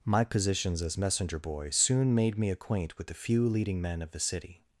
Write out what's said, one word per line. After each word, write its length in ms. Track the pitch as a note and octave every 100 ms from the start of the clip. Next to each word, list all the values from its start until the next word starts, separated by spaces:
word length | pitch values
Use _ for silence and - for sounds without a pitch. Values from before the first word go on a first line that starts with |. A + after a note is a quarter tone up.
My 200 | - G#2+
positions 580 | A#2 G#2+ G2 F#2+ F#2+ E2
as 160 | E2 F#2
messenger 400 | G2 - F2+ D#2+
boy 320 | E2 D2 D2
soon 460 | - - C3 C3
made 220 | A#2 A2+ G#2+
me 120 | G#2
acquaint 480 | F#2 - G#2 D#2+ -
with 80 | F#2
the 60 |
few 340 | E2 - A#2 A#2+
leading 320 | A2 G#2 F#2
men 200 | F2 E2
of 100 | D#2+
the 80 | E2+
city. 440 | - F2 F2 F2+ _ _